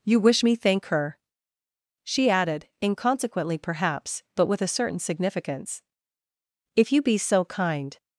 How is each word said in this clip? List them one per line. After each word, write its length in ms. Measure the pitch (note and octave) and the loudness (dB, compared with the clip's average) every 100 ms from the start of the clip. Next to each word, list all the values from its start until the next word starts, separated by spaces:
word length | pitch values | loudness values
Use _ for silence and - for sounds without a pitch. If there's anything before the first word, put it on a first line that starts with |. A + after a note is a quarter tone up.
'You 160 | - A3+ | 2 4
wish 240 | G#3+ A#3+ | 4 4
me 140 | A#3 A#3 | 2 2
thank 300 | G3+ F#3+ - | 2 0 -2
her?' 320 | D#3 D3 - _ _ _ _ _ _ _ _ | -2 -2 -8 _ _ _ _ _ _ _ _
she 260 | - - C4 | -6 0 2
added; 380 | F#3 E3+ D3+ - _ | 2 0 -4 -8 _
inconsequently 760 | G3+ G3 A#3+ C4 A#3+ F3+ D#3+ D#3+ | -2 0 -2 -2 -4 -4 -4 -4
perhaps, 680 | - D#3 F3 C#3+ - - _ | -6 -4 -4 -4 -8 -12 _
but 140 | - F3+ | 0 0
with 140 | G3+ | 0
a 60 | F#3 | -2
certain 300 | - D#3 F3 | -2 -4 -4
significance. 840 | - E3 F3+ F#3 - C3+ F3 - _ _ _ _ _ _ _ _ _ - | -6 -2 -2 -4 -8 -10 -10 -14 _ _ _ _ _ _ _ _ _ 2
'If 160 | A3+ | 4
you 100 | C#4+ | 2
be 160 | C#4+ G#3 | 2 -2
so 260 | - G3 | 2 0
kind. 540 | F3 - F3 D3+ C3+ - _ | 0 -2 -2 -2 -6 -14 _